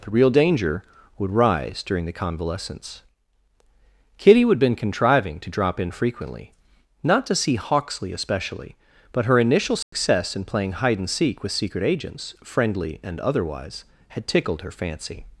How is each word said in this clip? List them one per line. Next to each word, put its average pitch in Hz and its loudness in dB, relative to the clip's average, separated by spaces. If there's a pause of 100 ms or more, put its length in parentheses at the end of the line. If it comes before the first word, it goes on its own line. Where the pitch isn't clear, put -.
The 104 -10
real 123 6
danger 120 2 (340)
would 95 -2
rise 95 2
during 87 -2
the 82 -6
convalescence. 82 -6 (1120)
Kitty 226 8
would 214 4
been 120 4
contriving 107 2
to - -12
drop 92 0
in 90 -2
frequently; 73 -6 (500)
not 208 2
to - 0
see 139 0
Hawksley 113 -4
especially, - -6 (340)
but 113 -2
her 127 6
initial 120 2
success - -2
in 98 -6
playing 98 -2
hide 107 0
and 92 -6
seek - -2
with 101 -6
secret 98 -4
agents, - -6 (100)
friendly 95 -2
and 85 -8
otherwise, 82 -4 (220)
had - -10
tickled 95 -2
her 90 -10
fancy. - -8 (140)